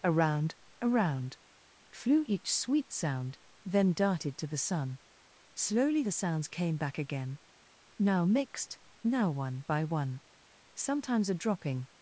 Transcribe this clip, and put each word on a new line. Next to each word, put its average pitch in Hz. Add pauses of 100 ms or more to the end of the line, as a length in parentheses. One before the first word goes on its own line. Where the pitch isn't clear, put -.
Around, 156 (260)
around, 170 (540)
flew 294
each 208
sweet -
sound, 131 (280)
Then 196
darted 175
to 151
the 151
Sun; 135 (560)
Slowly 277
the 196
sounds 160
came 170
back 147
again, 139 (580)
Now 196
mixed, - (240)
now 233
one 135
by 156
one. 143 (540)
Sometimes 254
a 190
dropping 147 (140)